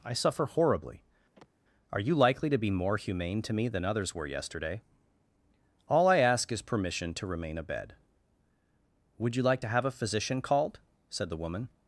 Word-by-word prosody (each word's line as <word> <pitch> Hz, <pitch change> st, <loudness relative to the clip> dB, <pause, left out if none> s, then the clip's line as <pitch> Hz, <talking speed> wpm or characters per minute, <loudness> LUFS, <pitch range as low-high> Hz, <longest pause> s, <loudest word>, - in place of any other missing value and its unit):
I 120 Hz, -, -6 dB
suffer 120 Hz, -, +1 dB
horribly. -, -, +1 dB, 0.9 s
Are -, -, -2 dB
you 155 Hz, +12 st, +1 dB
likely 135 Hz, +2 st, +5 dB
to 140 Hz, -, +4 dB
be 110 Hz, -5 st, -1 dB
more 95 Hz, +2 st, 0 dB
humane 100 Hz, -1 st, -3 dB
to 110 Hz, -, -5 dB
me 110 Hz, +3 st, 0 dB
than 95 Hz, -7 st, -3 dB
others 100 Hz, -2 st, -2 dB
were -, -, -6 dB
yesterday? -, -, -6 dB, 1.1 s
All 180 Hz, +3 st, +6 dB
I 185 Hz, -, +8 dB
ask 125 Hz, -1 st, +4 dB
is 110 Hz, -2 st, -3 dB
permission 90 Hz, -7 st, -3 dB
to 105 Hz, -, -6 dB
remain 85 Hz, -3 st, -6 dB
abed." 80 Hz, -, -7 dB, 1.2 s
"Would 120 Hz, +2 st, -2 dB
you 130 Hz, -, +1 dB
like 130 Hz, 0 st, +3 dB
to 125 Hz, -, -6 dB
have 120 Hz, +4 st, +2 dB
a 135 Hz, -, +1 dB
physician 120 Hz, +1 st, -2 dB
called?" 145 Hz, +2 st, +1 dB, 0.3 s
said -, -, -4 dB
the 80 Hz, -, -6 dB
woman. 85 Hz, +9 st, -6 dB
110 Hz, 175 wpm, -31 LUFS, 95-125 Hz, 1.2 s, I